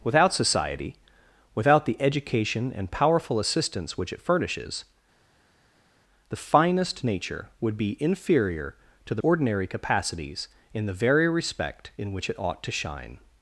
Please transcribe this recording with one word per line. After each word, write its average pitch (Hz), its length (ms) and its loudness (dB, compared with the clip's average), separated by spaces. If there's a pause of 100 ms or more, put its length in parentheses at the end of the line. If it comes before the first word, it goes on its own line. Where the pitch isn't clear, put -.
Without 156 300 6
society, 73 600 0 (580)
without 143 320 6
the - 160 0
education 131 720 0
and 98 180 -6
powerful 156 480 2
assistance - 580 -2
which 90 140 -4
it - 100 -10
furnishes, - 640 -2 (1400)
the 113 60 -6
finest 175 680 0
nature 95 460 -4 (120)
would 110 160 -2
be 104 240 -2
inferior 110 760 0 (300)
to 117 100 -4
the 110 60 -4
ordinary 123 460 2
capacities 85 800 -4 (260)
in 107 120 -2
the 101 80 -4
very 135 360 4
respect 160 680 -6
in 101 160 -6
which 95 160 -6
it - 100 -8
ought 92 240 -4
to - 80 -6
shine. 64 480 -8 (220)